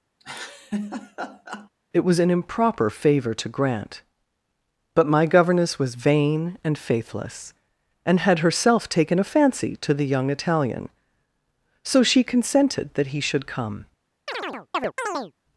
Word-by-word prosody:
"It 175 - +3
was 180 0 +2
an 175 0 +4
improper 175 - 0
favor 135 -3 +1
to 110 - -6
grant, 125 -4 -4 0.9
but 165 -1 +5
my 150 +2 +4
governess 175 0 +4
was 130 -3 -3
vain 150 - +1
and 150 -3 -2
faithless, 115 -5 -6 0.5
and 175 +1 +3
had 180 -3 +3
herself 180 +7 +3
taken 175 +1 +1
a 195 - +2
fancy 285 +1 +1
to 150 - -1
the 145 0 -2
young 135 0 -1
Italian, 155 +1 -2 0.9
so 265 -2 +4
she 255 +3 +5
consented 250 - +1
that 145 0 -1
he 145 +2 -6
should 140 0 -2
come. 105 -4 -8
160 Hz, 120 wpm, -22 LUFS, 140-180 Hz, 0.9 s, but